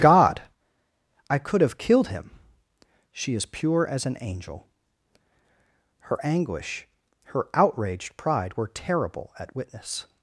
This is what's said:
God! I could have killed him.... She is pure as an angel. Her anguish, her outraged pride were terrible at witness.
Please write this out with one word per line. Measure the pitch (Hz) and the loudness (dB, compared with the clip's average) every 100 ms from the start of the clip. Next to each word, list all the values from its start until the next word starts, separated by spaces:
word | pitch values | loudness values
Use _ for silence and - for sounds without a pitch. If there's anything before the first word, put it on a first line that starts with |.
God! | 151 180 139 - - _ _ _ _ _ _ _ _ | 10 10 8 2 -14 _ _ _ _ _ _ _ _
I | 139 | -4
could | - 202 | 0 2
have | 143 - | 2 2
killed | - 247 - | 2 2 2
him.... | 90 - - - _ _ _ _ _ _ | -6 -10 -20 -20 _ _ _ _ _ _
She | - - | -10 -4
is | 113 | -4
pure | - - 156 165 165 | -4 -4 0 0 0
as | 135 | -2
an | 131 127 | -4 -6
angel. | 113 92 - 73 - _ _ _ _ _ _ _ _ _ _ _ _ _ | -8 -8 -10 -14 -16 _ _ _ _ _ _ _ _ _ _ _ _ _
Her | - - | -6 -4
anguish, | 143 165 143 82 - - - _ _ _ | 0 -2 -2 -6 -8 -12 -14 _ _ _
her | - 139 - | -6 -6 -2
outraged | 143 190 - 101 92 - - | 2 2 2 -4 -6 -10 -6
pride | 156 139 92 - | -2 -2 -2 -6
were | 110 | -8
terrible | - - 175 87 - - - | -8 -4 -2 -2 -6 -14 -16
at | - | -12
witness. | 131 127 101 - - - _ | -10 -12 -14 -12 -12 -12 _